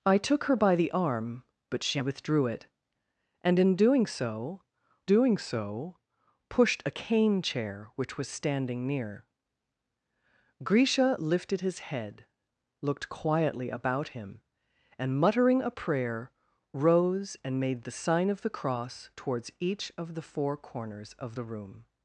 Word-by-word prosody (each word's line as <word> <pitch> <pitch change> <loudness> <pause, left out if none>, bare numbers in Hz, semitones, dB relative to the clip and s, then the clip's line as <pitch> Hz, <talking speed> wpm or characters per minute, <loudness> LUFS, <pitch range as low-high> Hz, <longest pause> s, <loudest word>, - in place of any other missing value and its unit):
I 195 0 +7
took 285 +8 +1
her 275 - +4
by 205 -6 +5
the 175 -1 +2
arm, 125 -9 -2 0.3
but 125 - -4
she 145 - +1
withdrew 140 +1 0
it, 115 - -6 0.8
and, 180 +1 +4
in 185 0 +6
doing 225 +3 +6
so 125 - -6 0.4
doing 210 +1 +5
so, 115 - -6 0.5
pushed 245 -3 +4
a - - -1
cane 220 -4 +2
chair 105 -5 -4
which 130 -2 -5
was 140 -3 -4
standing 130 -4 -3
near. 120 -8 -5 1.4
Grisha 260 +5 +5
lifted 175 +4 -1
his 190 -2 -3
head 115 -8 -8 0.6
looked 145 0 -3
quietly 150 -6 -1
about 130 +4 -2
him, 110 -2 -13 0.6
and, 130 +2 -2
muttering 250 - +5
a 240 - -2
prayer, 125 - -3 0.4
rose 175 +6 +3
and 130 0 -3
made 130 -3 -2
the 125 - -9
sign 170 +8 +1
of 200 -1 -4
the 225 - -2
cross 125 - -5
towards 120 -4 -5
each 185 +3 -3
of 170 0 -8
the 165 - -7
four 145 -1 -3
corners 110 -7 -11
of 125 -2 -9
the 125 - -5
room. 110 0 -12
145 Hz, 145 wpm, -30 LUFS, 120-190 Hz, 1.4 s, I